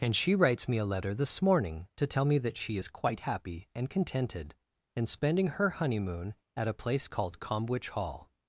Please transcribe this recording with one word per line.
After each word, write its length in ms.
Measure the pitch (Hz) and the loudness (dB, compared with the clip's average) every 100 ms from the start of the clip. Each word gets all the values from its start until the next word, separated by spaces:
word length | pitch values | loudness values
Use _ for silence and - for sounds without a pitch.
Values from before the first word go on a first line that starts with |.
And 120 | 120 | 2
she 180 | 110 175 | 2 4
writes 340 | 196 151 120 - | 6 4 4 0
me 120 | 113 | 0
a 60 | |
letter 280 | 104 95 98 | 0 -2 -2
this 300 | 107 139 - | -2 0 2
morning 440 | 190 180 92 80 90 | 4 4 2 -6 -10
to 120 | - 143 | -4 -2
tell 180 | 135 | 2
me 140 | 139 147 | 4 4
that 180 | 120 - | 2 -4
she 220 | - 104 | -4 -4
is 100 | - | -4
quite 340 | - 120 113 | -2 -2 -2
happy 460 | - 104 92 85 - 120 | -4 -4 -4 -8 -8 -6
and 140 | 127 | -2
contented 640 | 190 180 135 127 90 76 - _ _ _ - | 0 0 0 -2 -4 -8 -14 _ _ _ -4
and 140 | 117 | -2
spending 380 | - 147 175 185 | 0 2 2 0
her 240 | - 202 | 2 0
honeymoon 640 | - 151 110 95 87 95 - _ - | 2 0 0 -2 -4 -6 -10 _ -4
at 140 | 110 | -2
a 40 | |
place 320 | 104 120 135 - | -2 -2 0 0
called 340 | - 92 - | -2 -4 -6
Combwich 500 | - 107 113 123 - | -4 -2 0 -2 -2
Hall. 420 | 110 90 64 - _ | -4 -4 -6 -14 _